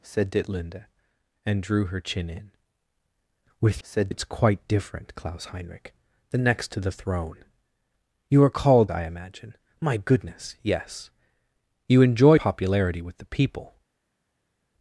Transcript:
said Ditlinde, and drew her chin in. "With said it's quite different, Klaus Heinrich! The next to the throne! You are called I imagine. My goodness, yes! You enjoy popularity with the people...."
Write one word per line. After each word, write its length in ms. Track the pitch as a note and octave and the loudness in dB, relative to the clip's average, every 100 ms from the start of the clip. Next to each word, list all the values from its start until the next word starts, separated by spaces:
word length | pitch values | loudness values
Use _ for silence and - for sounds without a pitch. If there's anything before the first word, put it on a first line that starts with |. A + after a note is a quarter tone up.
said 300 | - - G2 | -4 -2 0
Ditlinde, 540 | G#2+ F#2 F#2 E2+ F#2 - _ _ _ _ _ | -2 -2 -6 -8 -14 -20 _ _ _ _ _
and 160 | - G2+ | -4 -2
drew 260 | F2+ G#2 F#2 | 0 0 0
her 120 | F#2 | -6
chin 300 | - F#2+ E2+ | -6 -6 -6
in. 220 | E2+ G#2 _ _ _ _ _ _ _ _ _ _ _ | -10 -16 _ _ _ _ _ _ _ _ _ _ _
"With 240 | A2 - | 0 0
said 300 | - - G2 | -6 -4 -4
it's 160 | - | -4
quite 420 | - - A2+ G2+ - | -10 0 2 2 -2
different, 460 | G#2 - - - - | -4 -4 -16 -16 -12
Klaus 300 | E2+ E2+ - | -12 -12 -12
Heinrich! 480 | F#2+ F2 E2+ - _ _ _ _ | -14 -14 -16 -20 _ _ _ _
The 80 | B2+ | 0
next 340 | B2 A2+ - | 0 0 -4
to 80 | - | -4
the 120 | F#2+ | -6
throne! 520 | - - F2+ - - _ _ _ _ _ _ _ _ _ | -6 -4 -4 -6 -12 _ _ _ _ _ _ _ _ _
You 120 | C#3 | 4
are 60 | C#3 | 4
called 400 | - C#3 B2+ G2+ | 2 4 6 4
I 160 | E2+ | -2
imagine. 520 | E2 E2+ F#2 - A2 - _ _ | -8 -10 -16 -18 -20 -20 _ _
My 160 | D#3 A2+ | -4 -4
goodness, 600 | - B2+ F2 - - - | 2 2 0 -16 -18 -8
yes! 480 | G#2 F2+ - - - _ _ _ _ _ _ _ - | -2 -2 -4 -18 -18 _ _ _ _ _ _ _ 4
You 140 | B2+ | 6
enjoy 320 | B2+ A2+ C#3+ | 6 6 6
popularity 680 | D#3+ - - F#2 G2 F#2 E2+ | 6 2 -2 0 0 0 -4
with 160 | F2 - | -12 -16
the 80 | - | -10
people...." 500 | - C3+ - - _ _ _ _ _ _ _ _ _ _ _ | -2 -2 -4 -18 _ _ _ _ _ _ _ _ _ _ _